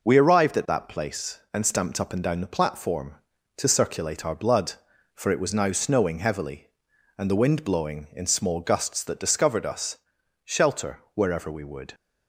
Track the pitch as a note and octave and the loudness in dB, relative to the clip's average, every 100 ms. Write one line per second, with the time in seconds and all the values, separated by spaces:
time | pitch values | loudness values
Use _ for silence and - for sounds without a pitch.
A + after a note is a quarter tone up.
0 | A2 C3+ D3 F3+ D#3 G#2+ - E2 - F2+ | 8 8 8 6 4 0 -2 -4 -4 -6
1 | D2 - - - _ G#2 G#2+ - F#2 - | -6 -6 -10 -12 _ -2 0 0 -2 -4
2 | G2 F#2 F2+ F2 F2+ - F3+ - - D#2+ | -4 -2 -2 -2 -4 -2 -2 -2 -4 -4
3 | C#2 - _ _ _ - C3+ - A2+ - | -6 -16 _ _ _ -2 0 2 2 0
4 | D#2+ D#2 E2 D#2 G#2+ A#2+ E2 - _ _ | -6 -6 -6 -2 2 2 0 -12 _ _
5 | _ - G2+ F2+ F2+ G#2 G2 F#2 - C3 | _ -4 -2 0 -2 0 0 0 2 2
6 | F#2 E2 G#2+ G2 D2 C#2+ _ _ _ _ | 2 0 -2 0 -6 -10 _ _ _ _
7 | _ - G2 G2 B2+ D3+ - F2 D2+ D2+ | _ -6 0 4 4 2 0 -2 -2 -8
8 | D2+ - F#2 - F#2+ E2+ E2+ G#2 - - | -12 -8 -4 -2 0 -2 2 0 0 -8
9 | - - F#2 - D#3+ G#2+ D#2 - - - | -8 -6 -2 2 2 2 -4 -6 -8 -10
10 | _ _ _ _ - - D#3 - D2+ - | _ _ _ _ -10 2 2 2 -10 -10
11 | _ - F#2+ E2 D#2+ D2+ D2 C#2 C#2 - | _ -2 0 0 -6 -10 -12 -14 -14 -20
12 | _ _ | _ _